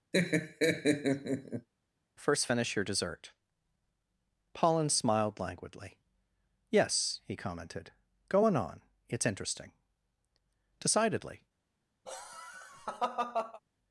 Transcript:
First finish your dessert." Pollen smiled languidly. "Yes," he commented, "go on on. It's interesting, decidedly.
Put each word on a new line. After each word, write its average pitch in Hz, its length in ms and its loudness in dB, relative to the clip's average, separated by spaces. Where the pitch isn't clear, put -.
First - 300 0
finish 120 300 0
your 104 80 2
dessert." 90 500 -4
Pollen 165 340 4
smiled 107 500 2
languidly. 92 600 -10
"Yes," - 560 2
he 101 100 -6
commented, 85 560 -8
"go 202 160 6
on 214 120 6
on. 92 280 -2
It's - 180 -2
interesting, - 480 -2
decidedly. - 680 0